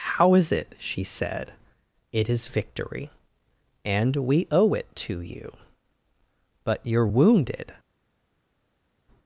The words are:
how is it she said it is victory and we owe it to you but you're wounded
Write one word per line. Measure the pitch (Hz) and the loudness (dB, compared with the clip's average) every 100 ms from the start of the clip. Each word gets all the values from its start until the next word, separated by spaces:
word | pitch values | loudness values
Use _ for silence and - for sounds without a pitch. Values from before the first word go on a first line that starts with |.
how | - - 185 | -8 2 4
is | 185 175 | 6 4
it | 82 - - | 0 -4 -14
she | - - | -10 -6
said | 95 - 87 - - - _ _ _ _ _ | 0 0 0 -6 -12 -18 _ _ _ _ _
it | 110 107 | -4 0
is | 120 - | 0 0
victory | 110 - - - - 143 _ _ _ _ _ _ _ | -4 -6 -10 -10 -10 -14 _ _ _ _ _ _ _
and | 104 101 117 | -4 0 0
we | 139 127 147 - | -2 0 0 2
owe | 156 214 | 2 2
it | 123 - | 0 -4
to | - - 87 | -10 -6 -8
you | 87 - - - - _ _ _ _ _ _ _ _ _ | -8 -12 -14 -18 -20 _ _ _ _ _ _ _ _ _
but | - 110 | -6 -4
you're | - 113 110 | -2 0 2
wounded | 107 180 233 127 - - - _ _ _ _ _ _ _ _ _ _ _ _ _ _ | 4 6 4 2 -8 -12 -18 _ _ _ _ _ _ _ _ _ _ _ _ _ _